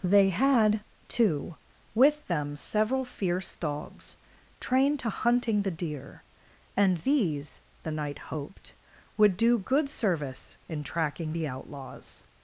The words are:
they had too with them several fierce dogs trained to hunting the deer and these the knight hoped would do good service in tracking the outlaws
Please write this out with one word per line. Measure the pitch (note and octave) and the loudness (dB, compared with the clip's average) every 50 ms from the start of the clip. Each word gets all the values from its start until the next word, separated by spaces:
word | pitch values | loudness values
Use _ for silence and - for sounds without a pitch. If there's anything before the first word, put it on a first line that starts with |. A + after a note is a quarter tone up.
| - | 2
they | F3 G3 G3+ G3 F#3+ | 6 6 6 6 4
had | E3 F#3 C4 C#4 C4+ A#3+ G#3+ G#3+ G#3 G#3+ - _ _ _ _ | 2 2 2 4 4 4 4 4 2 0 -2 _ _ _ _
too | - - - A#3 F#3+ D#3 C#3+ D3 F3+ D#3+ - _ _ _ _ _ _ - | -6 0 2 2 2 2 0 -4 -8 -10 -12 _ _ _ _ _ _ 2
with | A3 C4 D4 D4 - - | 4 4 4 4 0 -4
them | - F3+ D3+ D3 D3 D3 | -2 -2 0 0 -2 -6
several | C#3+ - - - G#3 A3 G#3+ C4 C4 B3+ | -6 -6 -2 0 0 0 2 0 -2 -2
fierce | A#3+ - - G#3 F3 F3 F#3 F#3 - - | -6 -6 -4 -2 -2 0 -2 -4 -6 -8
dogs | - - D3 D3 D3 D3 - - E3+ - - - _ _ - - - _ _ - _ | -4 -4 -4 -4 -4 -8 -10 -12 -10 -10 -10 -10 _ _ -20 -20 -20 _ _ -14 _
trained | - - B3 C4 C4+ C#4+ D4 C#4 | -4 0 2 2 2 2 0 0
to | - A3 | -2 -4
hunting | - - - A#3+ A#3+ B3 A#3+ - G#3 G#3 | -4 0 2 2 2 2 2 0 0 0
the | F#3+ G3 | 0 -2
deer | E3 - F3+ D#3 D3+ C#3 - - - E3 - _ _ _ - - - _ _ _ _ | -2 -2 -4 -4 -4 -6 -8 -12 -14 -16 -20 _ _ _ -20 -20 -20 _ _ _ _
and | - G3+ F#3+ F3+ | 2 2 2 2
these | D#3 - B3+ D4 C#4+ G#3 E3 D3 C#3+ D3 - - - _ _ _ _ - | 2 0 0 2 2 2 0 0 -4 -6 -10 -14 -16 _ _ _ _ -6
the | D#3+ | -4
knight | D3+ D#3 D3 D3 C#3+ | -4 -2 -4 -4 -6
hoped | - - - - D3+ C#3+ - - - - - - _ _ _ - - - _ _ | -8 -8 -6 -6 -6 -6 -8 -12 -16 -16 -16 -18 _ _ _ -20 -20 -20 _ _
would | - G#3+ G#3 F3+ | 4 4 4 4
do | - A3+ A#3 A#3+ A3 | 4 2 4 2 2
good | F3+ - B3+ D4 D4 C#4 | 2 2 2 2 2 2
service | - - - G3 E3+ D3 D3 C3 C3+ - - - - _ _ | -2 0 2 2 0 0 -2 -6 -4 -6 -8 -8 -12 _ _
in | - E3 D3+ C#3+ | -6 -6 -4 -4
tracking | - - E3+ D#3+ D3 - - D#3+ D#3 | -4 -2 -2 -2 -2 -2 -4 -4 -4
the | D#3 E3 D#3+ | -2 -2 -2
outlaws | C#3 B2+ C3+ - - D3 C#3 C3 B2+ C3+ - - - - - - _ _ _ | -2 -4 -6 -8 -8 -10 -8 -8 -10 -10 -8 -8 -8 -8 -8 -12 _ _ _